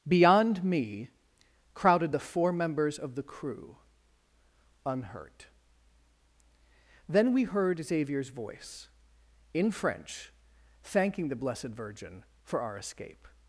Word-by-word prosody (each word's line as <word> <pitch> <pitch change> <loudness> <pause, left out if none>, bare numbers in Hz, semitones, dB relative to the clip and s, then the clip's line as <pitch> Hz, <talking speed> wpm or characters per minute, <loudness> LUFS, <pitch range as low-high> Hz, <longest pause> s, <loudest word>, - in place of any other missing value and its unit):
Beyond 185 +3 +7
me 125 - -2 0.6
crowded 170 -3 +4
the 150 - 0
four 175 0 0
members 155 -3 -1
of 140 -4 -10
the 140 - -4
crew, 140 - -11 1.1
unhurt. 130 -7 -8 1.6
Then 220 +6 +5
we 260 -1 +4
heard 185 -6 0
Xavier's 145 -5 -2
voice, 120 - -12 0.6
in 180 +8 +2
French, 205 - -5 0.5
thanking 190 - 0
the 135 - -4
Blessed 125 0 -5
Virgin 105 -4 -13 0.2
for - - -3
our - - -7
escape. - - -13
155 Hz, 105 wpm, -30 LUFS, 130-185 Hz, 1.6 s, Beyond